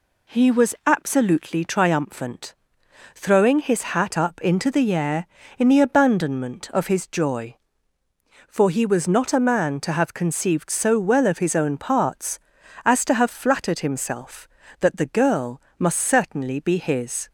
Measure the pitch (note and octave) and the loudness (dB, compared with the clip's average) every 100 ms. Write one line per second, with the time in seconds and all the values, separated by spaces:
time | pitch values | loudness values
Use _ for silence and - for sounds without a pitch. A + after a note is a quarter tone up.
0 | _ _ _ A#3 B3+ A#3+ A#3 - - G#3 | _ _ _ 2 4 4 2 0 0 0
1 | - C#4 G#3+ D#3+ - E3 E3 - F3+ D#3 | 0 0 2 2 0 -6 -4 0 2 0
2 | D3+ - B2+ - - _ _ _ _ - | -2 -10 -10 -10 -16 _ _ _ _ -20
3 | - - - G3 G#3+ D4 C#4+ A#3 - E3+ | -20 -12 2 4 4 2 0 -2 -2 -4
4 | F#3+ - E3+ - F#3 F#3 C#4 C#4+ A#3+ F3 | -2 -2 -4 -2 -2 0 0 0 0 0
5 | D3 D#3 - _ - - B3+ C#4 C#4 C#4+ | -2 -4 -6 _ -20 0 4 4 4 4
6 | C4+ G3+ D#3 C3 B2+ B2 - F#3+ F3+ F#3+ | 4 2 -2 -4 -6 -10 -4 -4 -2 -4
7 | - - D3+ A#2+ A#2 - _ _ _ _ | -4 -4 -2 -2 -8 -16 _ _ _ _
8 | _ _ _ - _ - G3 F3+ A3+ F#3+ | _ _ _ -20 _ 0 2 2 0 0
9 | E3+ G3+ B3+ C4+ B3 A#3 D#3 C#3 - D#3+ | 2 0 2 0 0 0 -2 -4 -4 -2
10 | E3 - F3 - F#3+ D#3 - - A3 A3+ | -2 -2 -4 -2 -2 -2 -4 -4 0 0
11 | F#3 B3+ A#3 E3 F3 E3 D3+ C#3+ - C4 | 2 2 2 0 -2 0 -2 -4 -2 0
12 | D3 - - - _ _ - - - B3 | 0 -4 -12 -12 _ _ -20 -4 0 0
13 | - A#3+ A#3+ - B3 C4+ - E3 D3 C3 | 0 0 0 -2 -2 -2 -2 -4 -4 -4
14 | - A#2+ C3 - - _ - - F3+ - | -6 -8 -10 -20 -20 _ -20 -2 -2 0
15 | D3+ A3 C#4 F3+ A#2+ B2 _ _ B2+ - | -4 2 2 0 -4 -10 _ _ -2 0
16 | - C4 G3 C#3+ B2+ C3+ E3+ F3+ - C3 | 2 0 0 -6 -4 -4 0 -2 0 -4
17 | A#2+ - - | -4 -10 -10